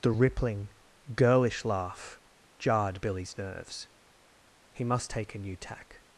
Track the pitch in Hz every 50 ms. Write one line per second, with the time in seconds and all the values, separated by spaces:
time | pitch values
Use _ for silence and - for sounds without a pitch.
0 | - 131 113 113 127 131 - - 131 120 104 101 101 104 - - - - - -
1 | _ 139 117 - 131 120 127 127 127 113 - - - 113 104 95 90 90 - -
2 | - - - - _ - _ _ _ _ _ _ - 135 113 107 104 98 92 92
3 | - 110 95 92 92 90 - - 98 95 92 85 82 - - - - - - -
4 | _ _ _ _ _ _ _ _ _ _ _ _ _ - _ - 123 120 123 120
5 | - - - 120 107 - - 104 98 98 92 - - - - - - _ - -
6 | _ _ _